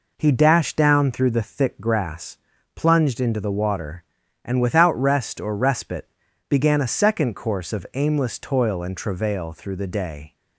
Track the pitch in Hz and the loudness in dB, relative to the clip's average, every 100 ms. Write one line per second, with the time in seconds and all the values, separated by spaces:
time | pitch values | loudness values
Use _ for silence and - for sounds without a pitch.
0 | _ _ 151 123 151 170 143 - 147 147 | _ _ 2 6 6 6 2 2 4 4
1 | 139 - 127 113 104 - 139 - 104 110 | 2 2 0 0 -4 -2 -2 -2 -2 0
2 | 87 78 - - _ _ _ - 165 165 | -2 -8 -14 -18 _ _ _ -2 2 4
3 | 151 120 120 107 101 101 104 95 76 85 | 2 0 -2 -2 -4 -2 -2 -2 -6 -10
4 | _ _ _ _ - 127 123 160 170 104 | _ _ _ _ -4 0 2 4 4 2
5 | 135 139 - - 98 104 131 131 - 85 | 0 0 -2 -8 -6 0 0 0 -6 -10
6 | - _ _ _ _ 139 147 147 127 - | -10 _ _ _ _ 0 2 2 0 0
7 | 208 214 131 101 117 98 87 104 92 131 | 0 2 -2 -2 -4 -4 -4 -6 -6 -2
8 | 151 151 127 - - 135 117 92 87 92 | 0 0 -2 -6 -2 0 0 0 -4 -4
9 | 110 92 107 98 82 82 98 95 95 101 | -4 -2 -2 -2 -6 -8 -8 -6 -4 -4
10 | 87 76 76 _ _ | -4 -8 -14 _ _